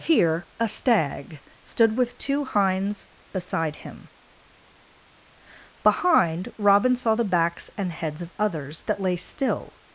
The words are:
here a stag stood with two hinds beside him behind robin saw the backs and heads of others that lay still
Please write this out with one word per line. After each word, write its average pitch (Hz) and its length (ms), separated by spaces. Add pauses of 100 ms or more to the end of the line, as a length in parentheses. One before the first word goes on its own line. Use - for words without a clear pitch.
here 175 440 (120)
a 226 80
stag 147 720 (220)
stood 220 320
with 240 220
two 285 260
hinds 196 600 (280)
beside 165 520
him - 240 (1700)
behind 208 760
robin 208 360
saw 226 220
the 226 80
backs 170 520
and 180 140
heads 156 320
of 170 160
others 160 440
that 202 200
lay 185 140
still - 640 (160)